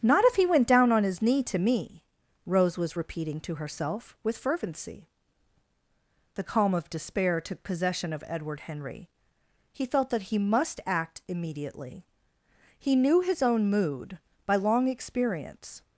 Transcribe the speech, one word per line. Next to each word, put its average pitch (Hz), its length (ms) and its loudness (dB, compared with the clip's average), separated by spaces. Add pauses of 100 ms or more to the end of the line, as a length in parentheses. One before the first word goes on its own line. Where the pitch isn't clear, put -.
"Not 285 240 6
if 508 100 6
he 370 100 6
went 320 220 4
down 247 240 6
on 220 120 4
his 190 180 -2
knee 247 220 2
to - 160 -2
me!" 190 440 -2 (420)
Rose 180 320 2
was 170 200 -4
repeating 160 460 -6
to 165 140 -6
herself 151 680 -6
with 233 140 -2
fervency. - 720 -6 (1300)
The 196 80 -6
calm 202 320 2
of 165 140 -4
despair 175 520 -2
took - 220 -12
possession 175 500 -4
of 151 140 -8
Edward 156 340 -8
Henry. 147 480 -12 (640)
He 269 120 -6
felt 262 260 0
that 226 120 -2
he 208 160 -2
must 214 480 0
act 170 400 -4
immediately 156 800 -8 (760)
he 269 160 0
knew 277 260 6
his 359 220 0
own 226 260 2
mood, 175 500 -2 (280)
by 202 80 2
long 220 320 2
experience. 240 960 -6 (160)